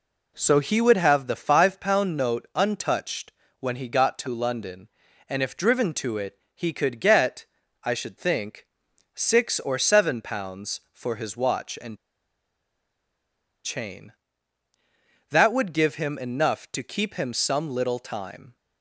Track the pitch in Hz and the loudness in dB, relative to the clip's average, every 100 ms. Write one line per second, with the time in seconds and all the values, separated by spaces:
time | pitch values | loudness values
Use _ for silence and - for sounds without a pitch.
0 | _ _ _ - - 147 139 214 233 208 | _ _ _ -4 2 2 4 2 4 6
1 | 165 143 127 113 - 147 190 190 196 196 | 6 4 2 -4 4 6 6 2 0 0
2 | 196 151 123 117 - - 202 202 - 120 | 2 0 0 0 -4 -2 0 0 -2 -2
3 | - - - _ _ _ 127 123 127 131 | -2 -12 -12 _ _ _ -6 -4 -2 2
4 | 131 - 131 120 120 120 98 92 101 _ | 2 0 -8 -2 -2 -2 -8 -12 -18 _
5 | _ _ _ 135 135 - 196 247 202 - | _ _ _ -4 -4 0 0 2 0 -2
6 | 131 107 98 _ _ _ 170 - 139 117 | -4 -4 -6 _ _ _ -6 -2 -4 0
7 | 190 202 127 - - _ _ _ 123 123 | 4 4 4 -4 -20 _ _ _ -4 -4
8 | - - 180 139 104 - _ _ _ _ | -6 -4 -2 -2 -4 -12 _ _ _ _
9 | _ - - 233 233 - - 131 - 214 | _ -6 2 2 2 -6 -4 -2 4 4
10 | 170 123 - 107 95 95 104 - _ _ | 4 -4 -6 -8 -8 -10 -10 -12 _ _
11 | 123 110 110 117 127 104 - - 120 107 | -6 -4 -6 -2 -2 -2 -6 -12 -12 -14
12 | _ _ _ _ _ _ _ _ _ _ | _ _ _ _ _ _ _ _ _ _
13 | _ _ _ _ _ _ - - 107 92 | _ _ _ _ _ _ -10 -8 -10 -12
14 | 107 _ _ _ _ _ _ _ _ _ | -18 _ _ _ _ _ _ _ _ _
15 | _ _ _ 151 214 247 202 147 156 147 | _ _ _ 4 4 4 -2 0 0 0
16 | 147 147 123 127 151 113 - - - - | -6 -4 -6 0 0 0 -6 -10 -8 -4
17 | 208 - 131 113 - 139 160 123 123 123 | -4 -4 -6 -4 -2 -2 -2 -2 -2 -2
18 | - 110 95 - 104 _ _ _ | -6 -8 -8 -12 -20 _ _ _